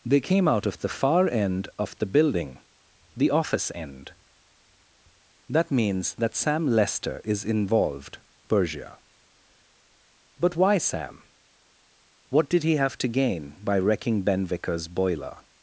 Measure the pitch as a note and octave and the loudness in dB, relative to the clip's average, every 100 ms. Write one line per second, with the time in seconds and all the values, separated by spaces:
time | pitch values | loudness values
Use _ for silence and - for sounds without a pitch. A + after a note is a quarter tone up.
0 | A#2 C#3 - G3 F3 A2+ G#2 - - - | 4 2 4 2 4 2 0 -4 -6 -2
1 | C3+ E3+ F#3 A2+ G2 F#2 G2 - G#2 - | 2 2 2 0 0 -2 -4 -6 -8 -4
2 | G2 C3 D#3+ F#2 D2 C2 _ _ _ _ | 0 2 2 0 -4 -12 _ _ _ _
3 | _ A#2 - D3 D#3 G#2 - E2+ D2+ C2 | _ -2 0 0 0 -4 -4 -8 -10 -12
4 | - - _ _ _ _ _ _ _ _ | -18 -20 _ _ _ _ _ _ _ _
5 | _ _ _ _ - C#3+ E3 C3 G#2+ F#2+ | _ _ _ _ -2 0 2 0 2 0
6 | F2+ - A2+ - D3+ D#3 D#3 A2+ G2+ - | -4 -4 -4 -2 -2 0 2 2 2 -2
7 | - C2+ G#2+ G#2 G#2 A2 G2 A2 E2+ C#2 | -8 -8 -4 -4 0 -2 2 2 2 -2
8 | C#2 - _ _ _ G#2+ F2 D#2 - - | -14 -20 _ _ _ 2 2 -4 -12 -18
9 | _ _ _ _ _ _ _ _ _ _ | _ _ _ _ _ _ _ _ _ _
10 | _ _ _ - E3+ E3 F#3 G3+ - E2 | _ _ _ -2 0 2 2 2 0 -4
11 | C2+ - - _ _ _ _ _ _ _ | -8 -12 -20 _ _ _ _ _ _ _
12 | _ _ _ C3+ D3+ F3 D#3 D3+ C#3 - | _ _ _ 0 2 2 2 2 0 0
13 | B2 A#2+ C3 F2 D2 D#2 G#2 G2 F#2+ G#2+ | -2 0 0 -2 -6 -6 0 2 4 2
14 | - G#2+ F#2+ F#2+ F#2 F2+ - E2+ D#2+ F2+ | 0 0 0 0 0 -4 -2 -4 -4 0
15 | F#2 D#2+ C2+ - _ _ | 0 0 -6 -14 _ _